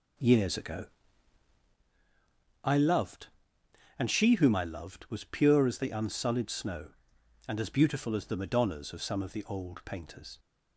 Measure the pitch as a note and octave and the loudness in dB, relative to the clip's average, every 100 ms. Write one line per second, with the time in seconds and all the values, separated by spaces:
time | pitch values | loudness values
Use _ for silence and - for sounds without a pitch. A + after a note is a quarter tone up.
0 | _ _ A#2+ A#2+ F#2+ - - E2+ - _ | _ _ 4 6 4 -4 -6 -10 -10 _
1 | _ _ _ _ _ _ _ _ _ _ | _ _ _ _ _ _ _ _ _ _
2 | _ _ _ _ _ _ C3+ C#3+ D3 F3 | _ _ _ _ _ _ 0 2 4 2
3 | G2 - - _ _ _ _ _ _ - | 0 -8 -20 _ _ _ _ _ _ -6
4 | A#2+ - A3 A3 C#3 G2 E2+ D#2+ E2+ - | -2 2 4 6 6 4 0 -8 -12 -14
5 | - G#2 - - D3 D3 C3 - C3+ A2 | -10 -10 -10 2 6 6 4 0 -4 -4
6 | A2 - B2 A#2+ A2 - G#2 E2+ D2+ _ | -4 -4 -2 -2 -4 -6 -6 -8 -10 _
7 | _ _ _ _ - A2 G#2+ C3 D3+ C#3+ | _ _ _ _ -8 -6 -4 2 2 2
8 | A#2+ G#2+ - F#2+ F#2 A#2+ A2+ D2+ C#2+ E2+ | -4 -6 -4 -6 0 0 0 -2 -10 -10
9 | - G2+ F#2+ G#2+ - G2 F2+ F2+ - F2+ | -6 -6 -6 -10 -8 -8 -8 -12 -12 -12
10 | D#2+ - - - _ _ _ | -12 -16 -18 -20 _ _ _